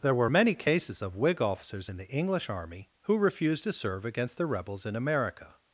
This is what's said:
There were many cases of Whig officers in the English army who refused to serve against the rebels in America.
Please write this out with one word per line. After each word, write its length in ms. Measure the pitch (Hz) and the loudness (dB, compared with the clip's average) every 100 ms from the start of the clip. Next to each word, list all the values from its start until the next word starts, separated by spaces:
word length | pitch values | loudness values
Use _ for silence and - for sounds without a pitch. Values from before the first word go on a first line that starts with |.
There 140 | 139 | 4
were 160 | 123 120 | 4 6
many 260 | 156 147 | 6 4
cases 460 | 175 - 165 - 95 | 2 2 2 0 -6
of 160 | 98 92 | -6 0
Whig 240 | 147 175 | 0 2
officers 480 | 107 95 - 101 95 | 0 0 -6 -8 -8
in 80 | 92 | -10
the 100 | 95 | -4
English 420 | 135 185 185 - | -2 0 0 -2
army 400 | 98 82 87 - _ | -6 -6 -12 -16 _
who 140 | - 214 | 0 2
refused 480 | 196 - 156 156 | 2 2 0 0
to 80 | 220 | -2
serve 340 | - 104 95 | -2 -2 -2
against 320 | 113 117 123 - | -4 -2 -4 -2
the 80 | |
rebels 400 | 165 104 87 101 | -2 -2 -4 -6
in 120 | 107 110 | -4 -2
America. 580 | 135 151 110 - - - _ | 0 0 0 -4 -20 -20 _